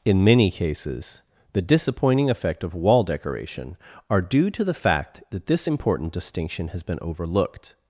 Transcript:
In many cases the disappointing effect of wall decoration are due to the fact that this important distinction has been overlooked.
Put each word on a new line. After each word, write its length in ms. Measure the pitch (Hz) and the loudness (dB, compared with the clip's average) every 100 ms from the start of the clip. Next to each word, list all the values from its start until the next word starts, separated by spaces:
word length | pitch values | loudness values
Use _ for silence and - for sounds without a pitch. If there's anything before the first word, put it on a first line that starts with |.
In 200 | - 95 | 4 4
many 260 | 101 123 98 | 6 6 4
cases 720 | - 85 73 76 62 - - _ _ _ | 0 -4 -4 -6 -8 -10 -16 _ _ _
the 80 | 104 | -6
disappointing 680 | 87 156 - - 135 131 139 | 2 2 2 0 2 2 2
effect 340 | 117 87 80 | 0 -2 -4
of 100 | 87 | -6
wall 280 | 87 90 123 | 0 4 4
decoration 720 | 90 76 76 58 55 - 64 92 - - _ | 2 -4 -4 -6 -8 -10 -12 -14 -20 -20 _
are 140 | 101 | 0
due 300 | 90 135 190 | 2 2 2
to 120 | 202 | 0
the 100 | 190 | -4
fact 500 | 165 101 76 67 - - | 0 0 0 -4 -16 -10
that 140 | 95 - | -10 -2
this 220 | 165 - | -2 0
important 460 | 151 - 73 82 | -2 0 -2 -4
distinction 560 | 90 - - 80 - 80 | -6 -8 -6 -6 -6 -8
has 140 | 87 | -8
been 160 | 82 82 | -8 -6
overlooked. 760 | 82 80 82 95 - - - _ | -6 -6 -2 0 0 -6 -20 _